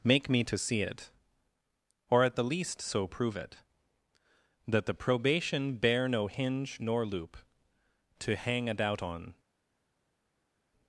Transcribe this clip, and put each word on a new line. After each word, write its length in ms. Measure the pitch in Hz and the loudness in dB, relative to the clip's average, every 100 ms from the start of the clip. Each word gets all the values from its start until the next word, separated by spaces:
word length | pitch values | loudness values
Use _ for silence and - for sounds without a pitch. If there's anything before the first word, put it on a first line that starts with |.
Make 260 | 117 139 - | 6 4 6
me 140 | 127 | 2
to 120 | 113 101 | 2 -2
see 240 | - 113 | 0 -2
it; 300 | 92 - - _ _ _ _ _ _ _ _ _ _ | -2 -6 -16 _ _ _ _ _ _ _ _ _ _
or 140 | 123 | 4
at 120 | 127 127 | 6 2
the 80 | |
least 360 | 123 170 170 - | -2 -2 -4 -8
so 260 | - 107 95 | -4 -2 -2
prove 300 | - 120 98 | -2 -2 -2
it, 220 | - - _ _ _ _ _ _ _ _ _ _ - | -10 -16 _ _ _ _ _ _ _ _ _ _ 0
That 180 | 110 101 | 0 0
the 80 | |
probation 840 | 95 - 123 131 165 - 147 139 120 | -4 0 2 2 0 -2 -2 -4 0
bear 300 | 117 120 131 | 2 2 2
no 200 | 117 104 | 0 -2
hinge 520 | - 131 131 135 - | -2 -2 -2 -6 -6
nor 260 | 113 117 110 | -2 -2 -2
loop 320 | 95 80 - _ _ _ _ _ _ _ _ | -4 -6 -16 _ _ _ _ _ _ _ _
To 160 | - 104 | -4 -2
hang 340 | 120 120 120 | 0 -2 -2
a 40 | |
doubt 300 | 104 104 104 | 0 0 0
on. 320 | 90 85 87 - _ _ _ _ _ _ _ _ _ _ _ _ _ _ | -4 -6 -10 -18 _ _ _ _ _ _ _ _ _ _ _ _ _ _